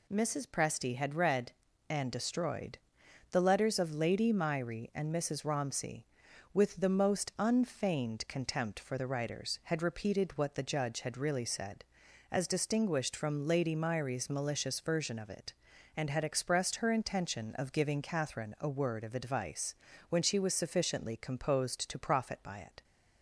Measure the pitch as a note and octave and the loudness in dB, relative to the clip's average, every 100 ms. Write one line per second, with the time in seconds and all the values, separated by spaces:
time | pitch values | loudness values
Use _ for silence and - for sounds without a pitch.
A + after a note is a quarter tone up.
0 | _ G3+ A#3 D4 A#3+ - D#3 - B2+ B2 | _ 0 0 -2 -4 2 2 2 -4 -2
1 | C#3+ D3+ E3+ C3 A#2+ _ _ _ _ D3+ | -2 2 4 2 -2 _ _ _ _ -2
2 | C3 B2 - - E3 A2+ - - _ _ | -2 -4 -4 -2 -2 -2 -8 -14 _ _
3 | - - - F3+ F3+ F#3+ A3 G3+ E3+ D3+ | -20 -20 0 4 6 6 4 2 0 2
4 | D#3+ F#3+ A3+ G#3+ D#3 C#3+ A#2+ A2+ A#2+ - | 2 4 4 4 2 0 -2 -6 -6 -4
5 | D3+ E3 - D3 D3 D3 C#3 - - A#2 | -2 -2 -2 -4 -2 0 0 -4 -6 -10
6 | - _ - - - F#3 G3+ - F#3+ F#3+ | -16 _ -20 -20 -2 4 4 4 2 4
7 | G3 G3+ - - G#3+ B3 A#3+ - G3 D3+ | 4 2 -2 -2 2 4 2 0 0 2
8 | A#2+ A2 - C#3 B2 D3 A2+ - - C3 | 0 -4 -6 -4 -2 -2 -2 -6 -6 -4
9 | B2+ B2+ A#2 - - - - E3 E3+ - | -2 -2 -4 -6 -6 -8 -2 0 0 0
10 | G#3 G3 F#3 - C#3+ - C3 D3+ A#2+ A2+ | 0 2 0 0 -2 -2 -2 0 -2 -2
11 | B2+ B2 D3 C3+ A#2 - G2 - - _ | -6 -2 -2 -2 -2 -4 -6 -10 -20 _
12 | - - - - E3+ F#3 - A3 A3 D3 | -20 -20 -2 -2 0 0 2 2 2 2
13 | B2 - D3+ D3 C#3+ E3+ E3 D#3 D#3+ E3 | 0 -2 -2 0 2 2 2 0 0 0
14 | C#3 B2+ - C#3+ C#3+ C#3+ C3 - - D#3+ | 0 -2 -2 -2 0 -2 -2 -2 0 0
15 | C#3+ A2+ G#2 - - - - - - - | 0 -6 -8 -12 -14 -18 -20 -20 -12 -4
16 | D#3 D3 D#3 - - F3 F#3 - A3+ A3+ | 0 0 0 -2 2 2 2 0 2 2
17 | - G3 F3 - A2 - C3 D#3 C#3+ C#3+ | 0 -2 -2 -4 -6 -6 -2 0 2 0
18 | - E3 D#3 - G#2+ - D3+ C3+ C3+ A2 | -2 -4 -2 -6 -8 -6 -4 0 -2 -2
19 | A2 B2 A#2+ C3 F2+ - - - - - | -4 -6 -2 -2 -2 -6 -8 -8 -20 -20
20 | - E3+ E3 G3+ F#3+ - E3 F3+ E3 - | 0 2 4 2 2 0 0 2 0 -2
21 | A2+ A2+ - B2+ - C3+ B2+ - - C3+ | -4 -6 -6 -4 2 2 2 -4 -6 -6
22 | - C#3+ - - - G2+ - - _ _ | 0 0 0 -12 -12 -14 -14 -20 _ _
23 | _ _ | _ _